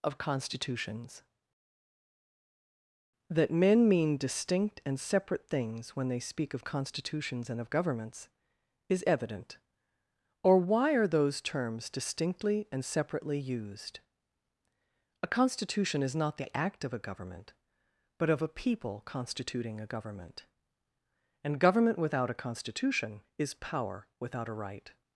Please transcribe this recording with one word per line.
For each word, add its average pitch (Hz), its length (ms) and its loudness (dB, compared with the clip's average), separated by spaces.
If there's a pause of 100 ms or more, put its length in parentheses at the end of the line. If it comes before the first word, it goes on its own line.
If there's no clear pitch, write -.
OF 143 140 -2
CONSTITUTIONS 127 1040 -6 (2000)
That 160 220 4
men 202 360 8
mean 160 300 6
distinct 180 680 -2
and 135 160 -2
separate - 480 -2
things 117 480 -4
when 131 120 -2
they 123 120 0
speak - 360 -6
of 131 80 -6
constitutions 135 880 -6
and 117 100 -4
of 117 80 -8
governments, 127 600 -2 (600)
is 185 160 0
evident; 113 540 0 (840)
or 185 160 8
why 226 360 4
are 233 120 4
those 151 340 2
terms 117 480 -4
distinctly 202 840 -2
and 131 120 -4
separately 147 560 -2
used? 117 600 -6 (1200)
A - 60 -4
constitution 208 760 2
is 135 140 -2
not 151 220 0
the 135 200 -6
act 170 260 -2
of 127 120 -6
a 104 100 -8
government, 90 480 -12 (640)
but 160 140 2
of 151 100 2
a 160 60 0
people 117 560 -2
constituting 117 760 -6
a 107 60 -8
government; 104 600 -10 (960)
and 147 160 -2
government 196 400 6
without 139 320 0
a - 100 -8
constitution, 113 800 -4 (160)
is 147 160 -2
power 104 540 -6 (120)
without 120 300 -6
a 113 40 -6
right. 104 400 -10 (220)